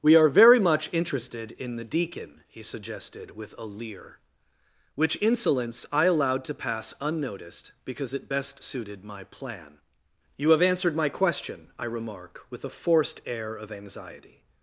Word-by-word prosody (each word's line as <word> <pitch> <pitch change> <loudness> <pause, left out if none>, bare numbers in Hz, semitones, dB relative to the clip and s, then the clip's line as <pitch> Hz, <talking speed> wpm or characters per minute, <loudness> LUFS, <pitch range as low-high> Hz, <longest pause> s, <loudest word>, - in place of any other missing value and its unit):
"We 155 +1 +8
are 155 -1 +8
very 235 - +9
much 155 -6 +2
interested 130 -9 -2
in 125 -1 -8
the 115 - -7
Deacon," 145 - -5
he - - -15
suggested, - - -6
with 110 -1 -12
a - - -9
leer; 105 -1 -12 0.8
which 160 +2 +2
insolence 135 - +2
I 150 +3 +3
allowed 140 -7 +2
to 150 - -1
pass 115 -5 -3
unnoticed, 140 - -6
because 130 0 -5
it 135 - -7
best 140 0 -1
suited 105 -6 -4
my 100 -2 -12
plan. 90 - -12 0.6
"You 150 +3 0
have 160 +1 +6
answered 180 -3 +3
my 155 -2 +1
question," 140 - -1
I - - -5
remark, 110 -6 -9
with - - -11
a - - -5
forced 160 -4 +1
air 110 -2 -6
of 110 0 -12
anxiety. 100 -2 -11
130 Hz, 160 wpm, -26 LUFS, 110-155 Hz, 0.8 s, very